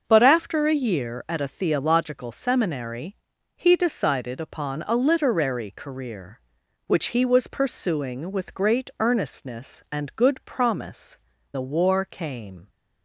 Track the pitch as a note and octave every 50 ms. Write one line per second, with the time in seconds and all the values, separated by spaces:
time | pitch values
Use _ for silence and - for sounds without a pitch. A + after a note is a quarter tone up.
0 | _ _ A3 A3 A#3 C4 D#4 E4+ - - - D4+ D4+ D4+ D#4 D4 C4 A3+ F#3 C#3+
1 | A#2+ A#2 A#2+ B2 - - E3+ D#3 C#3+ C#3 - _ G3 E3 D3+ C#3 C3+ D3+ D#3+ E3
2 | - - C#3+ - B2+ A#2+ - - - B3 B3+ B3+ A3+ F3+ D3 B2+ A#2+ A#2 A#2 A#2
3 | C3+ F#3+ - _ _ _ _ _ _ _ _ _ - F4 F4+ F4 F4+ E4 - -
4 | - D#3+ C#3 C3 A2+ B2 B2+ C#3 D#3+ _ - - D3 C3+ C3+ D3 - - A#3 B3
5 | B3+ D4 E4 E4 D4+ C4 G#3+ E3+ D3 C3+ B2+ B2 A2+ G2+ - - - C#3+ C3 C3
6 | C3 B2 A2 G2 F2+ F#2 A2 _ _ _ _ _ _ _ _ _ _ - - -
7 | - - - A#3+ B3+ A#3+ B3 B3+ B3 - - - C4+ C4 - - - F#3+ D#3+ D3
8 | C#3 B2+ B2 B2+ D#3 F#3 G3 G3 F#3 - - - G3 G#3 A3+ B3+ B3+ - _ -
9 | A3 A#3 B3 A3+ D3+ - - - _ C3 A#2 A2+ B2+ - - - _ _ - D3
10 | D3 C#3 _ - A#3 C4+ C4+ - _ - - - B3 A#3+ G#3 D3 F#2+ E2+ - -
11 | - - - _ _ _ _ _ _ _ - C3+ C3 C3 C#3+ E3 F3+ F#3 F#3+ F#3+
12 | F#3+ _ - - E3+ D3+ C3 A#2+ G#2+ G2 F#2+ F2 F#2+ _ _ _ _ _ _ _